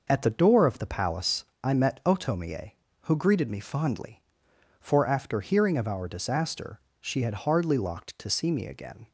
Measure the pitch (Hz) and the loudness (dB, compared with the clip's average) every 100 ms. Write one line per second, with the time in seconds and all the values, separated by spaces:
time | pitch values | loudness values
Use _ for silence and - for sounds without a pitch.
0 | - 139 117 - 180 240 151 - - - | 2 2 2 4 6 8 6 2 -8 -2
1 | 92 82 - - - _ 131 135 135 - | -2 -2 -4 -4 -8 _ 0 2 2 2
2 | 180 185 - 92 85 80 - _ _ _ | 0 0 0 -4 -4 -8 -10 _ _ _
3 | - 156 180 202 127 101 - 139 151 110 | -2 2 4 2 0 -4 -6 -2 -2 -4
4 | - - _ _ _ _ _ _ - 143 | -8 -16 _ _ _ _ _ _ 2 2
5 | 131 135 - 110 - 202 208 151 107 95 | 4 0 -2 -6 0 2 2 2 -2 -4
6 | 90 - - 139 160 - - - _ _ | -6 -6 -2 -2 -2 -6 -12 -14 _ _
7 | - 135 117 101 - 165 165 139 92 85 | -6 -2 -2 -2 0 0 2 0 0 -6
8 | - - - - 165 147 151 120 - 95 | -12 -14 -6 -4 -2 -2 -4 -10 -14 -16
9 | 113 | -18